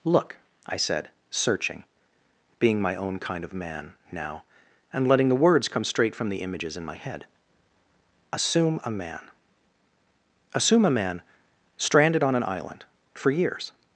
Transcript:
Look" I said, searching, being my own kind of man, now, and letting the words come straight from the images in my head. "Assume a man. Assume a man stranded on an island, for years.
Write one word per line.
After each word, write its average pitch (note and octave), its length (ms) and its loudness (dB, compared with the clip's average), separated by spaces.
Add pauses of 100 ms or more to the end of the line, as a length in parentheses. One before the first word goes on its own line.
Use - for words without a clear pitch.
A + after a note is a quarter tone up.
Look" - 340 2 (300)
I - 100 -4
said, - 320 -2 (200)
searching, - 540 -2 (720)
being A2 240 4
my F#2 140 0
own F#2+ 240 -4
kind F2 240 -8
of E2+ 100 -12
man, D#2 400 -8 (180)
now, D2+ 320 -8 (480)
and C3 160 0
letting C3 220 4
the B2+ 140 2
words E3 240 4
come A2+ 160 -4
straight A2 320 -2
from A2+ 140 -6
the F#2+ 120 -6
images F2+ 340 -8
in F2 80 -8
my D#2+ 120 -10
head. E2+ 320 -12 (1040)
"Assume D#3+ 500 2
a A#2+ 60 -4
man. F2 300 -6 (1400)
Assume A3 300 6
a C#3 120 4
man F2+ 240 -2 (560)
stranded D#3 460 4
on C3+ 100 2
an B2 80 2
island, F#2+ 420 -6 (300)
for - 160 0
years. D#3 440 -2 (220)